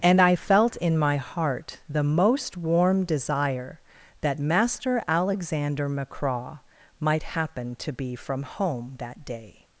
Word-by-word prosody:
And 180 +1 +7
I 180 -1 +8
felt 210 +6 +4
in 165 -1 +1
my 145 -2 +3
heart 155 +1 -4
the 150 -1 0
most 185 - +2
warm 175 +3 +3
desire 140 -3 -2 0.4
that 150 -1 -1
Master 230 - +1
Alexander 160 -5 0
Macraw 140 0 -4 0.4
might 155 0 +1
happen 125 -7 -5
to 150 +4 -6
be 130 -1 -6
from 135 +2 -5
home 135 - -4
that 125 +3 -11
day. 115 -4 -12
155 Hz, 135 wpm, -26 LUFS, 135-180 Hz, 0.4 s, I